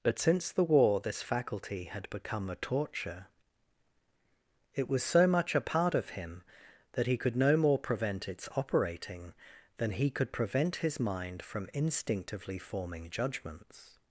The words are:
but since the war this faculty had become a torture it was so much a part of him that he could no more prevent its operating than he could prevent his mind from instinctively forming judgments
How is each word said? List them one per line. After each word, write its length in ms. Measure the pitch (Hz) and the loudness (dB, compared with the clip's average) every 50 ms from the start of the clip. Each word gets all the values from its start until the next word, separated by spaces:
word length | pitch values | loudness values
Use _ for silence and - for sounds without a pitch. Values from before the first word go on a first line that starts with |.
| _ | _
but 140 | 117 113 | 0 0
since 340 | - - 160 175 185 - - | 2 2 2 2 2 0 -2
the 120 | - - 180 | 0 0 4
war 360 | 165 156 143 123 107 104 95 | 6 8 8 8 8 6 2
this 220 | - 110 - - | 0 -4 -6 -6
faculty 640 | - - 123 120 120 - 110 98 - - 104 92 87 | -4 -2 -2 -2 -2 -4 -6 -6 -6 -6 -6 -6 -6
had 240 | 85 - 101 95 - | -6 -8 -8 -8 -8
become 400 | - 101 - - - 107 98 92 | -10 -10 -6 -4 -4 -4 -2 -4
a 60 | 90 | -4
torture 720 | - - - 135 139 151 - - - - 92 85 90 92 - _ _ _ _ _ _ _ _ _ _ _ _ _ _ _ _ _ _ _ _ _ _ _ _ _ _ _ _ _ | -6 -4 -2 -2 -2 -2 -2 -6 -8 -6 -6 -8 -10 -14 -18 _ _ _ _ _ _ _ _ _ _ _ _ _ _ _ _ _ _ _ _ _ _ _ _ _ _ _ _ _
it 160 | - 131 - | -4 0 0
was 140 | 135 127 - | 0 0 2
so 240 | - - 170 180 | 4 6 6 8
much 260 | 185 180 175 165 - - | 8 6 2 2 2 0
a 80 | 147 | 0
part 320 | - - - 160 175 180 - | 0 2 2 2 2 4 2
of 180 | 131 - - | 0 -2 -2
him 320 | - 101 87 82 85 90 - - - - - - - _ _ _ - | -8 -8 -8 -8 -10 -14 -16 -20 -20 -20 -20 -20 -20 _ _ _ -2
that 140 | 127 117 | -2 2
he 100 | 123 127 | 2 0
could 180 | 113 - 127 113 | 2 2 0 2
no 200 | 123 135 139 151 | 4 4 4 6
more 220 | 160 160 147 139 | 6 6 4 4
prevent 500 | 131 - - 120 101 110 104 98 95 - | 2 2 -2 -2 0 0 -2 -2 -4 -6
its 220 | - 90 - - - - | -8 -8 -8 -10 -4 -4
operating 760 | 139 135 - - 151 101 87 85 - - - 92 87 87 87 - - - - - - _ _ _ | -4 -2 2 2 2 2 0 -4 -8 -10 -12 -10 -10 -12 -14 -16 -18 -20 -20 -20 -20 _ _ _
than 140 | - 117 110 | -2 -2 -2
he 180 | 98 92 139 143 | 0 0 -2 -2
could 220 | - - 135 - | 0 -2 -4 -2
prevent 460 | - - 117 101 - 131 156 180 175 | -2 -4 -4 0 0 0 0 0 -2
his 220 | - - 160 - - | -2 -4 -4 -2 0
mind 440 | 123 104 95 92 90 90 92 90 - | -2 -2 0 -2 -4 -6 -8 -10 -12
from 260 | - - 107 95 - - | -8 -8 -8 -8 -6 -4
instinctively 840 | 139 151 160 147 - - - 113 98 92 - - 95 - - 95 | -2 -2 0 -2 -2 -2 -2 -2 -2 -2 -6 -8 -8 -6 -8 -8
forming 520 | 92 - - - 98 90 87 85 82 82 82 | -8 -8 -6 -6 -4 -4 -4 -8 -8 -10 -8
judgments 880 | - - 120 135 127 - - 85 76 - - _ - - - - - _ _ _ | -4 -4 -2 -2 -4 -6 -10 -10 -12 -12 -16 _ -20 -20 -20 -20 -20 _ _ _